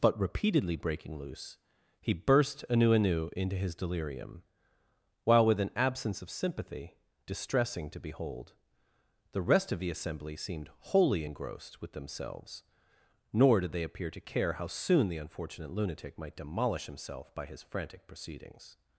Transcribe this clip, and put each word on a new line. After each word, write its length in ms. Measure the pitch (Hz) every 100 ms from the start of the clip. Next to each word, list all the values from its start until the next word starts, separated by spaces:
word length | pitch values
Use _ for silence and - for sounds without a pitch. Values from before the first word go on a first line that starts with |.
But 180 | 110 104
repeatedly 560 | 95 - 208 165 92
breaking 440 | 80 82 76 80 76
loose, 400 | 71 - - - _ _ _ _
he 120 | -
burst 520 | 90 - 139 139 - -
anew 240 | 117 117
anew 380 | 113 101 82 80
into 220 | - 95
his 200 | 95 95
delirium; 680 | 82 87 87 78 65 52 85 _ _ _ _ _ _ _ _
while 200 | - 117
with 140 | 113 101
an 120 | 98
absence 460 | 104 131 127 113 98
of 80 | 90
sympathy, 680 | - 185 - - 73 73 _ _ _
distressing 640 | - 90 - 131 117 - 76
to 100 | -
behold, 540 | 82 - 80 62 - _ _ _ _ _ _ _ _
the 100 | 98
rest 300 | 90 180 -
of 80 | 87
the 100 | 90
assembly 460 | 80 90 80 76
seemed 340 | 76 - 82 76 - -
wholly 340 | 196 170 92
engrossed 560 | 76 69 67 50 - -
with 140 | -
themselves; 720 | - 69 - 62 50 - - _ _ _ _ _ _ _
nor 300 | 107 135 107
did 100 | 87
they 120 | 87
appear 280 | 82 - 85
to 80 | -
care 400 | - 131 90 80
how 80 | 85
soon 400 | - - 175 101
the 100 | 82
unfortunate 540 | 76 - 82 - 76
lunatic 480 | 95 101 78 - -
might 160 | 78
demolish 520 | - 73 90 123 82 -
himself 460 | 69 - 65 67
by 120 | -
his 180 | 71 78
frantic 420 | - 98 80 87
proceedings. 680 | - 82 - 73 - - - - _